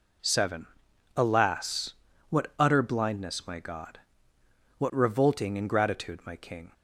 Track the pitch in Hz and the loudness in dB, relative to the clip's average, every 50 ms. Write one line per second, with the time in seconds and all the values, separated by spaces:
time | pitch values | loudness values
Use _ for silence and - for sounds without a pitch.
0 | _ _ _ _ - - - 123 101 90 87 82 80 - _ _ _ _ _ _ | _ _ _ _ -4 -2 0 2 0 0 -2 -10 -12 -16 _ _ _ _ _ _
1 | _ _ _ - 123 117 110 113 110 95 85 - - - - - - - - _ | _ _ _ 0 2 4 6 4 4 4 2 -4 -6 -6 -6 -6 -6 -8 -12 _
2 | _ _ _ _ _ _ 160 147 - - _ - 147 147 147 139 123 - 127 113 | _ _ _ _ _ _ -2 -2 -2 -2 _ 2 4 4 4 4 2 2 -2 -2
3 | 110 107 107 101 95 87 - - - - 87 85 - - 85 80 82 - - - | 0 -2 -2 -4 -6 -8 -8 -10 -10 -10 -12 -10 -10 -10 -10 -10 -10 -14 -18 -20
4 | _ _ _ _ _ _ _ _ _ _ _ _ _ _ _ _ 139 131 - 135 | _ _ _ _ _ _ _ _ _ _ _ _ _ _ _ _ -4 -2 2 2
5 | 123 113 107 131 135 147 139 - 113 98 101 101 104 101 110 107 107 104 95 - | 2 2 4 4 4 4 4 2 -4 -4 -2 -4 -4 0 2 2 2 2 0 -6
6 | - - 85 85 - - 85 - - - 90 85 82 - _ _ | -8 -12 -12 -12 -12 -16 -16 -16 -14 -14 -14 -14 -14 -18 _ _